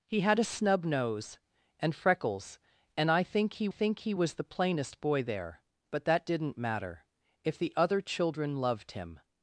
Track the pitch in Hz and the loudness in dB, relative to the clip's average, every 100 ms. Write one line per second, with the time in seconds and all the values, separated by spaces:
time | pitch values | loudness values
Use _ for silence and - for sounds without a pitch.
0 | _ 220 190 214 220 - 208 196 165 143 | _ 2 4 4 2 2 2 4 2 0
1 | 120 107 - - _ _ _ _ 156 151 | 0 -2 -6 -16 _ _ _ _ -4 2
2 | 190 180 120 98 - - _ _ _ - | 2 4 0 -2 -8 -20 _ _ _ 0
3 | 156 165 180 208 214 - 208 - 214 214 | 2 2 2 0 0 -2 -6 0 -2 0
4 | 220 190 165 - 147 - 185 165 135 - | -4 0 0 -2 -8 -2 0 0 -4 -4
5 | 151 143 117 101 85 80 _ _ _ 147 | 0 0 0 -4 -6 -12 _ _ _ -4
6 | 165 165 - 165 151 - 117 110 92 85 | 2 0 2 -2 -2 -4 -4 -2 -6 -12
7 | _ _ _ _ 160 - 170 - 170 196 | _ _ _ _ -6 -2 -4 2 2 2
8 | - - 170 151 147 139 123 110 - - | -2 -2 -2 0 -4 0 -2 -2 -6 -12
9 | 87 80 _ _ | -10 -14 _ _